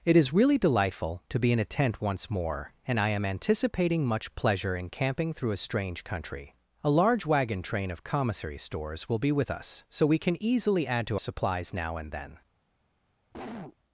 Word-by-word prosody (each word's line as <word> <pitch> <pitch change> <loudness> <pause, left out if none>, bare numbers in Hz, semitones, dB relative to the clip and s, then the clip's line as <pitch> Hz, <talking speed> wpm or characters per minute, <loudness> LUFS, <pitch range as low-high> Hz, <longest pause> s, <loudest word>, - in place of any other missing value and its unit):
It 170 0 +6
is 150 -4 +6
really 260 +9 +6
delightful 95 - +1
to - - -1
be 120 0 +3
in 120 - +3
a 110 - +1
tent 125 -6 -1
once 100 -3 -1
more, 80 - -5
and 125 -3 +1
I 100 +1 +3
am 105 -1 -1
anticipating 175 - +1
much 110 -3 -2
pleasure 95 -3 0
in 90 0 -7
camping 135 - -2
through 125 -7 -3
a 100 - -3
strange 95 -3 -2
country. 70 -1 -9 0.3
A 150 - +2
large 180 +5 +4
wagon 130 -10 +2
train 95 +1 -3
of 85 - -11
commissary 110 - -1
stores 75 +2 -6
will 115 -2 -1
be 140 +6 +2
with 140 -3 0
us, - - -5
so 155 - +3
we 155 +2 +5
can 175 0 -1
easily 210 - +2
add 120 -2 0
to 105 -2 -2
supplies 90 -2 -2
now 80 -1 -4
and 75 -1 -9
then. - - -11
115 Hz, 190 wpm, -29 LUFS, -, 0.3 s, It